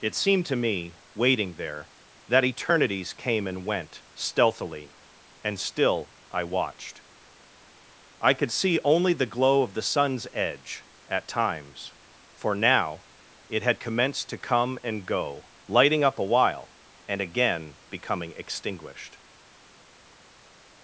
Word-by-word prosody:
It 110 - -2
seemed 195 -3 +3
to 135 - -1
me, 95 -8 -2 0.2
waiting 110 -7 +2
there, 75 0 -8 0.4
that 130 +2 +6
eternities 125 - +1
came 110 -5 -1
and 95 0 -7
went, 100 -7 -5
stealthily; 75 -2 0 0.5
and 105 -2 -3
still - - 0 0.2
I 90 - -2
watched. 90 +2 -5 1.2
I - - +6
could - - -2
see 175 - +2
only 175 +5 +4
the 130 -7 -1
glow 130 +4 +4
of 130 - -3
the 110 - -3
sun's 135 -5 +1
edge, - - -5 0.2
at - - -3
times; 70 -3 -4 0.4
for - - -2
now, - - +3 0.4
it 110 - -2
had 120 +2 +2
commenced 120 +4 -1
to - - -8
come 125 +1 0
and 110 -5 -5
go 70 - -5 0.2
lighting 145 +5 +6
up 135 - +3
a - - -1
while, - - +2 0.3
and 100 0 -2
again 85 - 0
becoming 85 -1 -5
extinguished. - - -9
115 Hz, 130 wpm, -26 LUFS, 95-130 Hz, 1.2 s, that